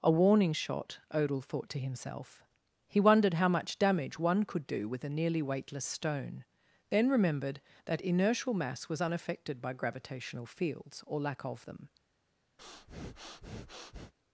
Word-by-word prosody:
A - - +6
warning 185 +1 +7
shot, - - -4
Odal 145 -3 0
thought 130 - -7
to 145 - -5
himself. 130 -2 -9 0.4
He 205 - +3
wondered 215 -3 +8
how 180 +2 +4
much 170 -2 -1
damage 190 -8 +2
one 175 +5 +3
could 175 -8 -5
do 105 - -4
with 125 +3 -7
a 145 - -4
nearly 160 +2 0
weightless 135 -1 -5
stone, 145 - -4 0.4
then 220 +6 +4
remembered 145 - +1 0.2
that 165 -1 -2
inertial 200 +7 +2
mass 170 -3 -4
was 165 +1 -3
unaffected 170 -5 -4
by 125 +1 -5
gravitational 125 -1 -7
fields, 150 -3 -6
or 150 - -4
lack 145 -2 -5
of - - -8
them. - - -15
160 Hz, 140 wpm, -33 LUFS, 135-180 Hz, 0.4 s, wondered